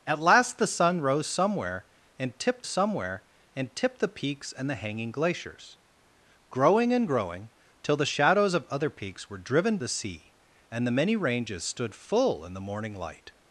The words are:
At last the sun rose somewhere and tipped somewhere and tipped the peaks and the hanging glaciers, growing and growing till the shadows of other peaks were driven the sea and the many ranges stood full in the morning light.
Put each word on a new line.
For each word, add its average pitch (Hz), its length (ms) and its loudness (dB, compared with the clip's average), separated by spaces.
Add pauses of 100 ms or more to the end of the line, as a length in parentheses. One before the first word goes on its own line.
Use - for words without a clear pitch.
At 151 120 0
last 202 380 6
the 220 100 2
sun 175 340 2
rose 143 260 2
somewhere 147 600 -2 (300)
and 127 200 -6
tipped - 300 -2
somewhere 135 580 -2 (300)
and 131 200 -6
tipped - 280 -2
the 208 80 0
peaks - 440 -6
and 135 180 -6
the 139 40 -4
hanging 110 380 -6
glaciers, 151 680 -6 (720)
growing 202 420 4
and 240 160 2
growing 104 440 -2 (320)
till 147 140 2
the 139 100 0
shadows 185 480 4
of 170 140 0
other 139 220 -2
peaks - 380 -12
were 101 100 -12
driven 175 400 0
the 131 100 -4
sea - 480 -8 (340)
and 120 160 -2
the 123 60 2
many 160 240 2
ranges 120 480 -2
stood - 320 -6
full 190 500 0
in 90 80 -12
the 95 80 -8
morning 104 340 -6
light. 82 360 -10 (200)